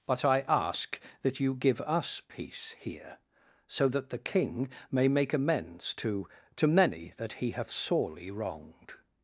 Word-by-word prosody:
'But 130 +1 +1
I 135 -1 +6
ask - - +1 0.2
that 135 -1 0
you 135 -1 +2
give 130 0 +3
us 160 +1 -1
peace - - -9
here, - - -10 0.5
so 135 - +3
that 135 0 -2
the 120 - -4
King 130 - 0 0.2
may 130 0 +5
make 140 0 +2
amends 135 - +1
to 100 -4 -2 0.3
to 155 - +4
many 150 - +4
that 115 -1 -5
he 120 -2 -2
hath - - -5
sorely 90 +4 -1
wronged. 110 +2 -8
130 Hz, 155 wpm, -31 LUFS, 115-140 Hz, 0.5 s, I